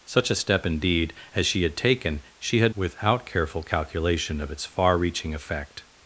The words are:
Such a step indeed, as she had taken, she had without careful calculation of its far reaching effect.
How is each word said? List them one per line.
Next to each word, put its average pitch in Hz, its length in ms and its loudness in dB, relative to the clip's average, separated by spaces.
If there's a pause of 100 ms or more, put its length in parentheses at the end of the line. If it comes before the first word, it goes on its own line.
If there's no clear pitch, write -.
Such - 260 0
a 104 40 4
step 95 300 0
indeed, 82 480 0 (220)
as 92 100 2
she 92 180 0
had 82 140 0
taken, 101 440 0 (180)
she - 200 0
had 113 160 4
without 104 520 0
careful 82 360 -2
calculation 82 800 -2
of 71 100 -6
its 73 140 -8
far 92 320 4
reaching 85 380 -2
effect. 73 480 -10 (220)